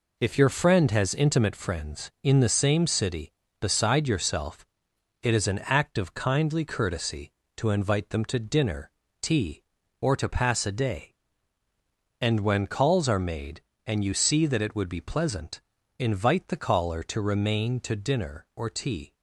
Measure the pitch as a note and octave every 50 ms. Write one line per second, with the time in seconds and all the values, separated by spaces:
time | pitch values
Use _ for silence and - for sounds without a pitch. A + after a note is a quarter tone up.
0 | _ _ _ _ B2 A#2 - - C#3 B2+ - - - F3 F#3 F#3 D#3+ B2+ G#2+ A2
1 | G2 F#2 - - C#3+ D3+ - C3+ A2 G2 - - - - F#2 D#2+ D2+ D2+ D2 -
2 | - - _ _ - C#3+ C3+ C#3 B2+ G#2+ - - - C#3 D3 E3 E3+ D3+ - -
3 | A2 F#2 E2+ D#2+ - - _ _ _ _ _ _ - G#2 - - A2+ G#2+ B2+ D3+
4 | D3+ B2+ G#2+ F2 - - - E2+ C#2+ D2 - - - _ _ _ _ _ _ _
5 | _ _ _ _ - B2 A2+ A2 G2 G#2 F#2+ G#2 - - C3 C#3+ D3 _ _ A2+
6 | F#2+ - _ - - C3 C3 D3 D#3+ D3+ D3+ E3 D#3 - - - A2+ F#2 E2+ -
7 | - - - C#2+ C#2+ - _ _ _ _ _ - - A2 G2+ G2+ F#2+ G2 G#2 G#2
8 | G#2 _ - A2 G#2+ - - B2 A2+ G#2+ - D3+ C#3+ G#2+ D#2 C#2+ - - _ _
9 | _ _ _ _ - - D#3+ D3+ G#2+ D#2 C#2+ - _ _ _ _ _ _ _ _
10 | - B2+ C3+ - - G#2 - - B2+ B2 A#2 - - G#2 G2 A2 C#3 C3 G2 D2
11 | - _ _ _ _ _ _ _ _ _ _ _ _ _ _ _ _ _ _ _
12 | _ _ _ _ B2+ A#2 A2+ G#2+ G2 G#2 G2+ G2+ G2 - - - C3+ D3+ F#3 F#3
13 | D#3 C3 G#2+ F#2+ F#2 F2 E2 D2+ C#2 C#2+ C#2+ - _ _ _ _ _ - A2 G#2
14 | G2+ G2 F#2+ - - - D3+ D3+ D#3+ D3+ B2+ G#2+ G#2+ G#2 - G#2 G2 F2+ F2+ F2
15 | - - - D3 E3+ D#3 G#2+ F2 D#2 - - - _ _ _ _ _ _ _ -
16 | C3 A2+ G#2+ F#2+ F#2+ B2 D#3+ F#3+ - - F#3 D3 - - A2 F2+ E2+ E2+ E2 E2
17 | D#2+ - - A2+ G2+ G#2 G2+ G2+ G2+ G#2+ G#2+ G#2 G#2+ A#2+ B2+ A#2+ - - A2+ G2+
18 | G2 C3+ C3+ B2 F#2 C#2+ D2 D#2 _ _ _ - A#2 A2 _ - - C#3+ A2 D#2
19 | C#2+ - _ _